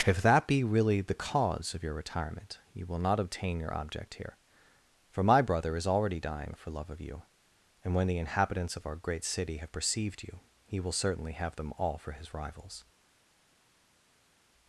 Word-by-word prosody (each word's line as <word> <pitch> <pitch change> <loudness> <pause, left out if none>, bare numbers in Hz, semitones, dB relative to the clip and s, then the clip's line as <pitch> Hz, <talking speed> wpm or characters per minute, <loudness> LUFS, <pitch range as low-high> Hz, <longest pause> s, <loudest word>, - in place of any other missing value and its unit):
If 95 0 +4
that 115 +7 +8
be 140 -2 +4
really 110 -3 +4
the 95 - -2
cause - - 0
of - - -8
your 80 -2 -3
retirement, 85 +6 -6 0.2
you 90 - -9
will 85 -1 -4
not 95 +5 +3
obtain 90 -3 -2
your 80 -1 -5
object - - -7
here; - - -12 0.7
for 95 - -2
my 120 +7 +9
brother 80 -7 0
is 85 - -2
already 95 -2 +2
dying 75 -1 -6
for - - -12
love 75 -1 -8
of - - -11
you, - - -11 0.6
and 90 - -1
when 90 +1 +3
the 90 -1 +1
inhabitants 90 +2 0
of - - -10
our 75 - -5
great 85 0 -5
city 80 -4 -2
have 80 +1 -11
perceived 105 -3 0
you, 90 0 -14 0.3
he 100 - -4
will 90 -1 -3
certainly 85 -3 0
have 85 0 -5
them 75 -2 -7
all - - -1
for 75 - -10
his 80 +3 -15
rivals." 75 -3 -10
90 Hz, 190 wpm, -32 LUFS, 80-100 Hz, 0.7 s, my